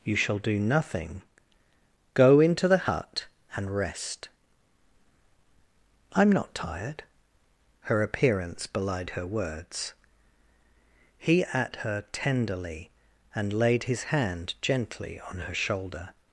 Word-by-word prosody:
You 105 - -1
shall 105 0 +2
do 105 +1 0
nothing 130 +10 -1 0.9
go 135 +2 +10
into 170 +3 +5
the 190 -1 +4
hut - - -3 0.3
and 100 -1 -5
rest." 100 -4 -4 1.8
"I'm 205 +1 +7
not 190 - +1
tired." - - -7 0.8
Her 110 -2 +1
appearance 105 - 0
belied 95 -2 -4
her 90 0 -6
words. 90 -5 -5 1.2
He 170 +3 +4
at 130 -2 -1
her 105 -2 -4
tenderly 95 - -3 0.4
and 105 -2 -3
laid 120 +2 +3
his 125 -3 -2
hand 90 - -1
gently 130 -5 -3
on - - -10
her - - -8
shoulder. 95 -2 -3
105 Hz, 110 wpm, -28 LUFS, 95-130 Hz, 1.8 s, go